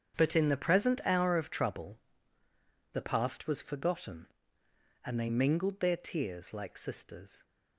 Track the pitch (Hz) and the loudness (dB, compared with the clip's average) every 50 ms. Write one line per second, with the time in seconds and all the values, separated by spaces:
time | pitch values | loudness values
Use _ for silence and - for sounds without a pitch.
0 | _ _ _ - 165 156 - 165 156 147 143 135 - - 175 202 202 254 254 254 | _ _ _ 2 2 4 6 4 4 4 2 2 4 4 4 4 4 2 0 2
1 | - - 185 180 180 180 175 165 147 - - - 139 107 - 92 82 87 110 - | 2 2 2 4 4 4 2 0 0 -2 -2 0 0 0 0 -4 -8 -8 -12 -16
2 | _ _ _ _ _ _ _ _ _ _ _ _ _ _ _ _ _ _ - 143 | _ _ _ _ _ _ _ _ _ _ _ _ _ _ _ _ _ _ -6 -4
3 | - - 139 117 120 123 - - - - 147 - - - - 135 - 170 175 - | -2 0 0 0 0 0 -2 -6 -2 -2 -4 -4 -4 -8 -8 -2 0 -2 -2 -2
4 | - - 85 82 82 _ _ _ _ _ _ _ _ _ _ _ _ _ _ _ | -6 -10 -10 -10 -12 _ _ _ _ _ _ _ _ _ _ _ _ _ _ _
5 | - 131 120 117 117 117 117 120 131 139 156 170 180 196 190 - - 180 175 170 | -8 -4 -2 -2 0 0 2 2 4 4 4 2 2 -2 0 0 2 2 2 0
6 | - - - 165 123 95 90 90 87 - - 104 104 - _ - - 139 120 - | -4 -6 -4 -2 -2 -2 -4 -8 -10 -8 -6 -6 -6 -6 _ -6 -6 -6 -6 -8
7 | - - - 90 95 101 - - _ _ _ _ _ _ _ | -10 -12 -14 -14 -14 -14 -18 -18 _ _ _ _ _ _ _